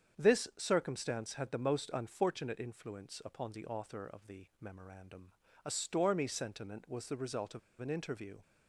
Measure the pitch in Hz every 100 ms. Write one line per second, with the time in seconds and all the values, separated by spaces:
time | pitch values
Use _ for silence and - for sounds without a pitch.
0 | _ - 165 240 - - - 180 156 123
1 | - 117 110 - 127 120 135 143 - 135
2 | 113 - 185 - 131 - 120 - 120 101
3 | 98 - - - 117 107 - 110 107 110
4 | 98 101 101 95 95 _ 107 95 92 95
5 | 92 92 92 _ _ - - - - 170
6 | 185 190 135 - 117 - 101 107 - 123
7 | - 131 127 120 104 117 _ - 127 160
8 | 156 113 101 107 - _